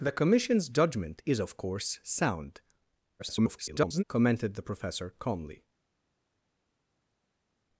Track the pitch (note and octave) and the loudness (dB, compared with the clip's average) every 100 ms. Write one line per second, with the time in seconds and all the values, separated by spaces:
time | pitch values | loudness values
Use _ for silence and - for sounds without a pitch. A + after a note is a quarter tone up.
0 | C3 - D3+ A#3+ A#3+ A3+ D#3 B2 E3 B2+ | -2 2 4 4 4 2 2 2 2 2
1 | D#2+ - - A#2+ F2+ - F#2+ F#2 - - | -4 -6 -2 0 0 -4 -4 -4 -4 -6
2 | - - D#3 F2 C#2+ - _ _ _ _ | -4 0 2 0 -6 -14 _ _ _ _
3 | _ _ - - A2+ - - - F2 D#3 | _ _ -6 2 2 0 -8 0 0 0
4 | G3+ A#2 A#2+ A2+ A2 G#2 - G2+ F#2+ - | -2 2 2 2 -2 -6 -8 -8 -6 -6
5 | F2+ _ C3 F#2+ D2+ - _ _ _ _ | -10 _ -6 -6 -8 -14 _ _ _ _
6 | _ _ _ _ _ _ _ _ _ _ | _ _ _ _ _ _ _ _ _ _
7 | _ _ _ _ _ _ _ | _ _ _ _ _ _ _